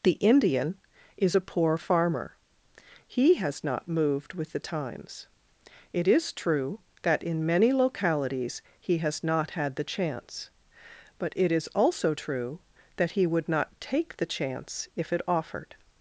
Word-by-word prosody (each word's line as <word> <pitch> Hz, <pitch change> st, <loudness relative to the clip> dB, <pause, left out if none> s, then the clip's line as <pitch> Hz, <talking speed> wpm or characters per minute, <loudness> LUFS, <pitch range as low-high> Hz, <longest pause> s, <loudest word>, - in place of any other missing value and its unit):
The 180 Hz, -3 st, +5 dB
Indian 195 Hz, -, +4 dB, 0.4 s
is 190 Hz, -2 st, +2 dB
a 195 Hz, -, +5 dB
poor 165 Hz, -3 st, +1 dB
farmer. 170 Hz, 0 st, 0 dB, 0.7 s
He 280 Hz, +8 st, +6 dB
has 145 Hz, -, -4 dB
not 135 Hz, +1 st, -3 dB
moved 150 Hz, -3 st, 0 dB
with 160 Hz, -3 st, -7 dB
the -, -, -2 dB
times. 145 Hz, -8 st, -8 dB, 0.6 s
It 175 Hz, +1 st, -1 dB
is 335 Hz, +7 st, +5 dB
true 155 Hz, +4 st, -1 dB, 0.2 s
that 165 Hz, -4 st, +2 dB
in 160 Hz, -1 st, -2 dB
many 200 Hz, +10 st, +5 dB
localities 155 Hz, -, 0 dB, 0.2 s
he 175 Hz, -3 st, +1 dB
has 155 Hz, -2 st, -2 dB
not 160 Hz, -1 st, 0 dB
had 145 Hz, -5 st, -3 dB
the 150 Hz, -, -2 dB
chance; 170 Hz, -1 st, -5 dB, 0.7 s
but -, -, -4 dB
it 180 Hz, -2 st, +3 dB
is 165 Hz, -1 st, +1 dB
also 205 Hz, -, +3 dB
true 145 Hz, -1 st, -4 dB, 0.4 s
that 175 Hz, -1 st, +1 dB
he 195 Hz, -3 st, +3 dB
would 165 Hz, -1 st, 0 dB
not 155 Hz, -2 st, -1 dB
take 320 Hz, +5 st, -2 dB
the 165 Hz, -, -2 dB
chance 135 Hz, -5 st, -5 dB
if 170 Hz, 0 st, -5 dB
it 175 Hz, -, +1 dB
offered. 165 Hz, -3 st, -3 dB
165 Hz, 155 wpm, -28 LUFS, 150-185 Hz, 0.7 s, He